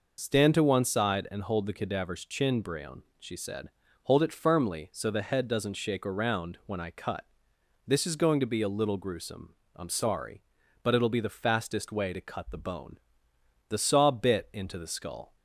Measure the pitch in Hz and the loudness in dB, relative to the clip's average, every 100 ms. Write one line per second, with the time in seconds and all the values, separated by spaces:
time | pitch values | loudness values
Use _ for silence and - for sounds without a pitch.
0 | _ - - 139 151 160 151 127 127 117 | _ -14 2 6 6 6 6 4 4 2
1 | 104 98 - 101 98 110 101 - 98 98 | 2 0 -4 -8 -2 0 0 -6 -4 -4
2 | 92 87 - - 135 123 101 80 71 - | -4 -8 -10 -2 0 0 -2 -8 -10 -16
3 | _ _ - 87 - 82 - _ _ _ | _ _ -16 -12 -10 -10 -12 _ _ _
4 | - 139 160 - 160 160 113 80 78 - | 4 4 4 0 2 4 2 -2 -10 -4
5 | 110 104 - 135 123 113 101 95 - 95 | -2 -2 -2 -2 0 -2 -2 -6 -4 -4
6 | 101 95 117 101 85 87 - 95 85 - | -4 -2 0 -2 -4 -12 -8 -8 -8 -6
7 | - 98 _ _ _ _ _ _ - 139 | -6 -6 _ _ _ _ _ _ -2 0
8 | 180 156 160 147 123 110 104 101 104 98 | 0 0 2 2 0 0 0 0 -2 -2
9 | 98 87 - 85 80 _ _ - 87 - | -6 -10 -12 -14 -18 _ _ -16 -6 -2
10 | 120 90 58 - _ _ _ _ 120 120 | 0 -2 -6 -14 _ _ _ _ 2 4
11 | 120 117 107 - 117 113 - 107 - 107 | 4 2 -2 -2 2 2 0 -6 -4 -2
12 | 95 90 - - - 82 87 85 67 - | -2 -4 -10 -10 -10 -8 -8 -8 -12 -20
13 | _ _ _ _ _ _ _ 107 - 143 | _ _ _ _ _ _ _ -2 4 6
14 | 147 120 127 107 - 107 92 90 80 - | 6 6 2 2 0 -10 -8 -8 -8 -8
15 | 80 58 - _ | -8 -10 -14 _